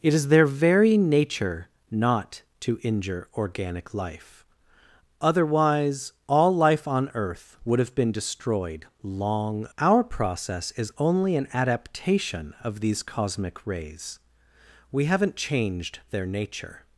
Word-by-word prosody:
It 155 -1 +4
is 145 -3 +1
their 155 0 +9
very 180 +10 +6
nature 145 - +1 0.2
not 115 -1 0 0.2
to 115 -2 -2
injure 100 -6 -4
organic 90 -4 -6
life, - - -9 0.8
otherwise 150 -4 +2
all 160 +6 +5
life 155 -2 +4
on 135 -1 -1
Earth 100 -7 -7
would 120 0 +2
have 125 -1 0
been 125 -3 +1
destroyed 100 - -4 0.2
long 105 +2 -3
our 210 +10 +6
process 90 - -5
is 110 -3 -6
only 175 +3 +2
an 135 - -2
adaptation 125 - -1
of 105 -2 -6
these 105 -1 -1
cosmic 100 -4 -5
rays. 80 -6 -8 0.7
We 140 +1 0
haven't 190 +4 +1
changed 95 - -3
their 95 -3 -4
nature." 100 +2 -8
120 Hz, 125 wpm, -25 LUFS, 100-155 Hz, 0.8 s, their